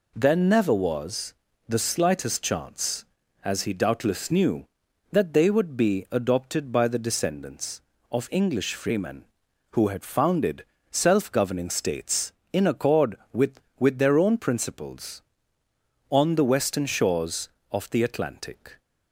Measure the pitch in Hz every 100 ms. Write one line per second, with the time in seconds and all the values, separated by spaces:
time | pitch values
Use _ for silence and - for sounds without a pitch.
0 | _ 113 131 170 180 220 175 104 90 76
1 | 78 - - _ _ _ - 113 - -
2 | 170 185 120 - - 87 69 - - -
3 | - _ _ _ 101 98 - 92 107 117
4 | 110 92 - 175 165 76 - _ _ _
5 | _ 202 185 151 175 214 175 123 110 95
6 | - 123 120 127 127 160 139 120 120 120
7 | 113 - 90 73 69 69 - - _ _
8 | _ 123 - 180 196 117 - - - 110
9 | 82 69 - _ _ _ _ - 104 98
10 | - - 156 180 95 69 - _ _ -
11 | 175 202 - 113 95 92 87 - 92 73
12 | - - - _ _ 180 190 120 139 156
13 | 131 - _ 107 135 - _ _ 131 127
14 | 139 147 196 226 - 120 - - 71 65
15 | - - _ _ _ _ _ _ _ _
16 | _ 139 156 160 127 135 - - 139 -
17 | 101 85 82 - - _ _ 101 - 120
18 | 117 - 80 67 - - - - _ _
19 | _